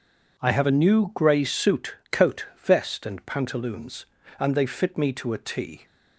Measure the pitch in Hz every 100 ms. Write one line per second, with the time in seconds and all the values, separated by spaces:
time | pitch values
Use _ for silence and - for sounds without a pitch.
0 | _ _ _ _ 127 117 143 139 175 220
1 | 202 - 156 147 139 - 214 160 - -
2 | _ - 165 - - _ - 175 - -
3 | 110 95 - 139 127 123 120 95 95 -
4 | - _ - - 139 139 131 - 180 -
5 | 147 131 123 113 - - 87 76 _ _
6 | _